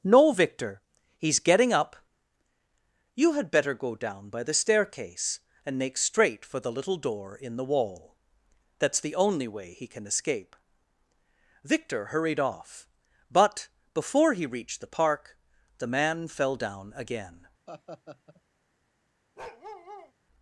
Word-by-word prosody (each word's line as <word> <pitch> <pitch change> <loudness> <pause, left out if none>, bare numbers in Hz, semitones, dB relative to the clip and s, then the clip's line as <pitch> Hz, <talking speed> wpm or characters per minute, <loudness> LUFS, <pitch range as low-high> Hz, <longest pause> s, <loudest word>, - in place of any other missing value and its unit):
"No, 260 +10 +9
Victor, 160 - 0 0.4
he's 155 -2 +3
getting 210 +9 +6
up... - - +2 1.2
You 320 +5 +4
had 290 -1 -2
better 145 -3 +3
go 120 -2 -6
down 100 0 -9
by 115 +3 -6
the 155 - -4
staircase 205 - +1 0.3
and 135 -2 -4
make 130 0 -3
straight 220 - +3
for 135 - -7
the 125 -2 -5
little 135 +10 -3
door 100 - -7
in 120 -3 -11
the 130 - -4
wall. 120 - -3 0.6
That's - - +2
the 150 - -6
only 185 - +1
way 95 -5 -12
he 125 - -13
can 105 -2 -15
escape." 445 - -2 1.1
Victor 320 +1 -1
hurried 155 -1 -1
off, 135 - -5 0.4
but, 205 +3 +4 0.2
before 305 +3 +3
he 170 - -3
reached 125 -3 -8
the - - -13
park, 150 -2 -1 0.4
the - - -5
man 155 +6 0
fell 135 -3 -1
down 100 -2 -8
again. 100 -8 -10
140 Hz, 130 wpm, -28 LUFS, 115-185 Hz, 1.2 s, No